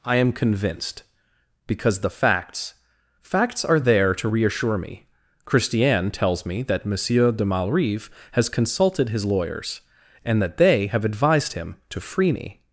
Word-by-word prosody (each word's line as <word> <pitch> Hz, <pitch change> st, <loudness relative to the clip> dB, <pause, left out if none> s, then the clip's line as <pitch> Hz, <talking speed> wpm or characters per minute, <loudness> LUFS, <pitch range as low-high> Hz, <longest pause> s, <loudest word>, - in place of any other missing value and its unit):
"I 125 Hz, 0 st, +1 dB
am 125 Hz, -1 st, +3 dB
convinced 105 Hz, -5 st, -2 dB, 0.6 s
because -, -, 0 dB
the -, -, -2 dB
facts -, -, -1 dB, 0.5 s
facts 245 Hz, +6 st, 0 dB
are 165 Hz, -1 st, +4 dB
there 100 Hz, -8 st, +4 dB
to 95 Hz, -, -4 dB
reassure 110 Hz, 0 st, 0 dB
me. 85 Hz, -, -12 dB, 0.4 s
Christiane 115 Hz, -5 st, +2 dB
tells 90 Hz, -3 st, -2 dB
me 90 Hz, +8 st, -4 dB
that 130 Hz, -, -3 dB
Monsieur 120 Hz, +5 st, +2 dB
de 110 Hz, -2 st, -2 dB
Malrive 105 Hz, -, -1 dB, 0.2 s
has 120 Hz, -1 st, +2 dB
consulted 130 Hz, +5 st, +1 dB
his 110 Hz, -2 st, -3 dB
lawyers, 100 Hz, -2 st, -3 dB, 0.4 s
and 110 Hz, -3 st, +1 dB
that 90 Hz, -, -5 dB
they 170 Hz, -, +6 dB
have 110 Hz, +1 st, -2 dB
advised 145 Hz, +8 st, +2 dB
him -, -, -10 dB
to -, -, -8 dB
free 185 Hz, -4 st, 0 dB
me. 100 Hz, -, -6 dB
115 Hz, 150 wpm, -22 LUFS, 100-130 Hz, 0.6 s, they